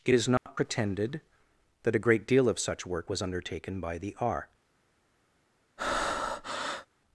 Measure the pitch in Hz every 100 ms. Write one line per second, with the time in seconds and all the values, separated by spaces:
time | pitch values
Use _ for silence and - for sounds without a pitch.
0 | - 120 110 127 - - 143 - 104 95
1 | 110 156 _ _ _ _ _ _ 117 110
2 | 117 113 98 127 123 92 - 87 92 85
3 | - 95 95 90 - 85 - 95 82 85
4 | 101 - 120 78 - _ _ _ _ _
5 | _ _ _ _ _ _ _ - - -
6 | - - - - - - - - - _
7 | _